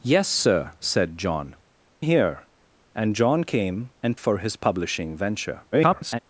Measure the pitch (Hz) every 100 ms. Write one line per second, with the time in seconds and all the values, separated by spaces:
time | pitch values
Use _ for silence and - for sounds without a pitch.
0 | 120 175 190 - 120 90 69 - - 110
1 | 85 82 92 80 69 - _ _ _ _
2 | 156 165 90 69 - _ _ _ _ -
3 | 110 104 120 156 165 120 95 95 123 _
4 | 120 120 - 104 107 - 110 90 85 -
5 | 80 80 101 107 - 62 - 131 160 196
6 | - 117